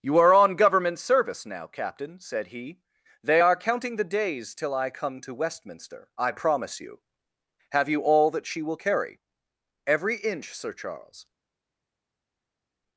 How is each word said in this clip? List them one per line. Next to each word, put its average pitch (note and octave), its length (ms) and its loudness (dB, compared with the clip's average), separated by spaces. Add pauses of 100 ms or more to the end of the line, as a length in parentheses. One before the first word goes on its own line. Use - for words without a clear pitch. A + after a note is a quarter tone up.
"You C#3+ 140 2
are F3 160 8
on G3 220 6
Government F3 420 4
service B3 480 -2
now, F#2+ 220 -12
captain," C#3+ 520 -10
said G#2+ 280 -8
he. B2 320 -14 (440)
"They D#3+ 200 4
are F3 160 6
counting A#3+ 400 -4
the G#3 80 -2
days E3+ 500 -4
till C#3+ 180 -6
I C3 180 -4
come C3 320 -8
to C3 120 -12
Westminster, G#2 840 -10
I B2 140 -2
promise C3 480 -2
you. - 220 -16 (720)
Have C#3+ 160 2
you D3+ 140 0
all D3+ 280 4
that D3+ 160 -8
she D#3+ 160 -8
will D#3 140 -4
carry?" A2+ 420 -2 (680)
"Every D#3 300 0
inch, G3+ 400 -6
Sir A#2 160 -8
Charles." D2+ 560 -14 (1700)